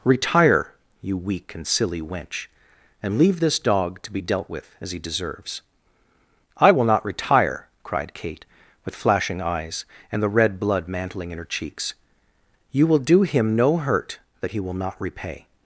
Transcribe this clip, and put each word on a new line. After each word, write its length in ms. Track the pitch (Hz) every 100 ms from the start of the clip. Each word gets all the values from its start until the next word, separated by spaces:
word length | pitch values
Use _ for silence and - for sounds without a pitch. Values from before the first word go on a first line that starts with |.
Retire, 680 | 131 127 - 170 165 90 - _ _ _
you 140 | 95
weak 380 | 95 90 92 -
and 140 | - -
silly 340 | - 107 85
wench, 460 | 80 90 - - - _ _ _ _ _
and 160 | 104 107
leave 200 | 185 180
this 200 | 160 -
dog 420 | 120 98 90 92
to 100 | -
be 100 | 98
dealt 280 | 87 95 87
with 160 | 82 - _
as 100 | 90
he 80 | 87
deserves.' 640 | 82 80 85 - - - _ _ _ _ _ _ _ _ _ -
'I 140 | 175
will 140 | 170
not 200 | 113 107
retire,' 640 | 104 - - 135 85 67 - _
cried 300 | - 80 76
Kate, 300 | - 85 78 - _ _ _
with 120 | -
flashing 460 | - 117 98 - 90
eyes 440 | 85 85 80 - - - -
and 120 | 110
the 60 | 104
red 300 | 110 110 92
blood 280 | 104 98 85
mantling 420 | 92 92 98 87
in 60 | 82
her 80 |
cheeks. 480 | 82 - 76 - - - _ _ _ _ _ _ _
'You 160 | 135 160
will 120 | 156
do 220 | 127 180
him 340 | 185 135 110
no 220 | 110 131 170
hurt 420 | 139 98 - - _ _
that 120 | 92
he 80 | 107
will 140 | 92
not 260 | 92 92 -
repay. 460 | 95 - 90 71 _ _